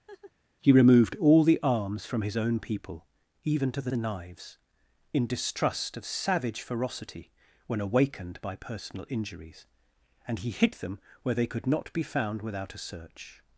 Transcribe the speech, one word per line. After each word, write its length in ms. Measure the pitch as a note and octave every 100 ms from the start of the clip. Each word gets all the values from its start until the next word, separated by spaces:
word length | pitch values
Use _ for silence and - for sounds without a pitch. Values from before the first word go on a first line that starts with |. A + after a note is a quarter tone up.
| - G4+ - _ _ _
He 120 | C3+
removed 440 | C3 B2 B2 A2+ -
all 280 | D3+ D#3+
the 140 | D#3 D#3+
arms 440 | C3 A#2 G2+ G#2 -
from 160 | A#2
his 140 | G#2 G#2+
own 240 | A2+ A2+
people, 460 | - G#2 - E2+ _ _ _ _
even 280 | - D3 C3+
to 100 | C#3
the 100 | B2+
the 100 | A#2+
knives, 640 | A2+ F#2+ F2 F2 - - _ _ _ _ _
in 140 | C#3 A#2
distrust 720 | A#2+ - - C#3+ - - A#2+
of 100 | -
savage 560 | - - F3+ A#2+ G#2+
ferocity 680 | - A#2+ B2+ - - E2+ - _ _ _ -
when 140 | A2
awakened 600 | G2 A#2 C#3 - F2+ F2
by 160 | G2 F#2+
personal 500 | - A2 - F#2+ -
injuries, 580 | A#2 G#2 E2 D#2+ - _ _ _ _ _ _ -
and 120 | A2
he 120 | A#2
hid 240 | G2+ A3+
them 260 | - F#2 G2 _ _
where 120 | B2+
they 120 | A#2+ A#2+
could 200 | A#2 C3+
not 260 | A#2+ -
be 100 | -
found 400 | C#3+ C#3+ G#2+ G#2+
without 320 | G#2+ G2 G2
a 40 | F#2+
search. 680 | - F2 E2 - - - _